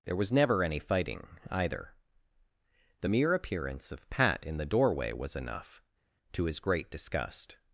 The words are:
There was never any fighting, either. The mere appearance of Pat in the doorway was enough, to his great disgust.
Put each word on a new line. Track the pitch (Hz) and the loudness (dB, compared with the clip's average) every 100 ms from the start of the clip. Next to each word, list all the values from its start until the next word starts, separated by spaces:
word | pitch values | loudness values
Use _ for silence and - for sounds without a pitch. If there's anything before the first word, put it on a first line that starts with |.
There | - | -4
was | 90 101 | 0 4
never | 131 143 101 | 4 6 4
any | 87 76 | 2 0
fighting, | - 95 85 - - - - | 2 2 2 -6 -12 -16 -4
either. | 92 87 - - - _ _ _ _ _ _ _ _ _ _ | 0 0 -2 -8 -18 _ _ _ _ _ _ _ _ _ _
The | 87 | 0
mere | 113 151 | 2 2
appearance | 180 - 90 67 67 - | 0 -2 -4 -4 -6 -8
of | - - | -10 -8
Pat | - 123 69 78 | 2 2 2 -4
in | 78 | -4
the | 73 | 0
doorway | 110 131 73 57 | 4 4 2 -2
was | 58 71 | -4 -6
enough, | 69 62 55 - - _ _ _ _ _ | -6 -6 -8 -10 -20 _ _ _ _ _
to | - | -2
his | 82 76 | 0 0
great | 98 87 73 | 0 -2 -2
disgust. | 76 - 80 55 - - - _ | -8 -2 -2 -2 -6 -8 -14 _